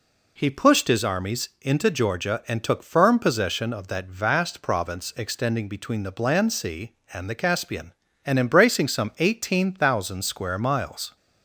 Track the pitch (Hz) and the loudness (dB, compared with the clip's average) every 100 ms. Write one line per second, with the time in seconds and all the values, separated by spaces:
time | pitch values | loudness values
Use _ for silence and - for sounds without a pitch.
0 | _ _ _ - 147 139 269 285 - 113 | _ _ _ -4 -4 4 4 4 4 2
1 | 107 92 92 120 - _ 135 143 220 143 | 2 -2 -4 -6 -8 _ -2 2 2 2
2 | 110 90 101 110 - 113 - 123 - 165 | 0 0 -2 -4 -4 -4 0 -2 2 4
3 | 202 240 180 110 90 - 113 110 92 95 | 6 6 2 0 -2 -2 -4 -6 -6 -8
4 | 95 92 107 151 170 - - 92 85 87 | -8 -2 0 0 -2 -6 -2 -2 -2 -6
5 | - - 107 - 117 113 101 98 - 110 | -8 -8 -8 -4 -2 -2 -4 -10 -6 -6
6 | 95 98 120 170 220 - 92 80 113 _ | -6 -4 0 2 0 -2 -6 -8 -10 _
7 | _ 98 95 113 180 175 - 95 87 _ | _ -10 -8 -4 -2 -2 -4 -10 -10 _
8 | _ _ - 131 123 160 240 - 147 - | _ _ -2 0 6 6 6 4 -2 -2
9 | 107 - 170 226 - 185 190 185 143 117 | -4 0 0 0 -2 0 0 2 2 2
10 | 95 95 - - 92 92 123 139 85 - | -2 -6 -6 -6 -4 -2 0 -2 -4 -10
11 | - _ _ _ | -12 _ _ _